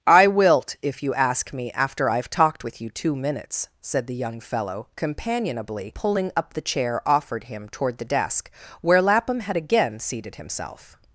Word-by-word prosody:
"I 185 Hz, +2 st, +11 dB
wilt, 200 Hz, -3 st, +5 dB
if 145 Hz, -1 st, -4 dB
you 135 Hz, -2 st, 0 dB
ask 130 Hz, 0 st, +1 dB
me 125 Hz, -3 st, -6 dB
after 135 Hz, 0 st, +1 dB
I've 120 Hz, +1 st, -1 dB
talked 160 Hz, -2 st, +3 dB
with 115 Hz, -, -9 dB
you 115 Hz, -, -7 dB
two 155 Hz, +8 st, -2 dB
minutes," 140 Hz, 0 st, -4 dB
said 120 Hz, -, -2 dB
the 125 Hz, -, -7 dB
young 115 Hz, -2 st, -6 dB
fellow, -, -, -5 dB
companionably 150 Hz, -, -4 dB
pulling 200 Hz, -3 st, -1 dB
up 165 Hz, -, -2 dB
the 155 Hz, -, -5 dB
chair 120 Hz, -2 st, -1 dB
offered 145 Hz, -6 st, +1 dB
him 105 Hz, -3 st, -11 dB
toward 125 Hz, +1 st, -3 dB
the 120 Hz, -, -9 dB
desk -, -, 0 dB, 0.3 s
where 180 Hz, +2 st, +7 dB
Lapham 230 Hz, +6 st, +3 dB
had 200 Hz, -4 st, -4 dB
again 165 Hz, -, +2 dB
seated 110 Hz, -1 st, -6 dB
himself. -, -, -9 dB
140 Hz, 180 wpm, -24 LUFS, 120-180 Hz, 0.3 s, I